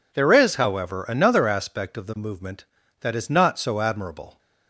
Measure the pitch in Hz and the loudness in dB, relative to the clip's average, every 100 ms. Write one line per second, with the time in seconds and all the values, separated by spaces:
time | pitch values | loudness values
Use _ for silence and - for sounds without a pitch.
0 | _ - 143 254 240 - 117 98 90 95 | _ 0 4 6 4 2 0 0 -6 -6
1 | 92 120 202 233 113 98 - - 98 - | -4 2 4 4 2 0 -4 -8 -8 -8
2 | 98 107 107 95 95 95 _ _ _ _ | -10 -8 -8 -8 -10 -12 _ _ _ _
3 | 120 113 110 156 180 - 135 104 110 104 | -4 -4 0 4 4 2 -4 -2 -2 -2
4 | 92 73 64 _ _ _ | -8 -10 -16 _ _ _